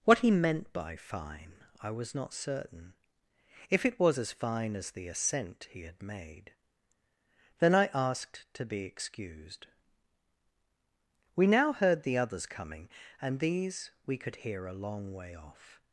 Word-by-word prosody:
What 230 +1 +10
he 235 -2 +6
meant 165 -5 +2
by 85 -2 -6
"fine" 75 +1 -11 0.3
I 105 - -6
was 115 +3 -7
not 135 -2 -6
certain. 90 -11 -7 0.8
If 190 +7 +4
it 250 -1 +2
was 165 -7 +5
as 115 -4 -3
fine 115 -3 -3
as 95 - -7
the 90 -1 -11
ascent 85 - -2
he 90 - -13
had 85 +3 -16
made, 100 -6 -13 1.0
then 170 +2 +7
I 200 +1 +6
asked 130 -1 -2
to 130 - -6
be 105 -3 -5
excused. 85 -4 -10 1.7
We 185 +2 +6
now 270 +8 +7
heard 180 - +3
the 130 -2 0
others 110 -8 -1
coming, 80 +5 -12 0.3
and 135 0 -3
these 180 +4 -2 0.2
we 135 -1 -2
could - - -9
hear 100 -7 -7
a 90 - -9
long 100 0 -8
way 90 -2 -12
off. 75 -3 -20
115 Hz, 155 wpm, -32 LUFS, -, 1.7 s, What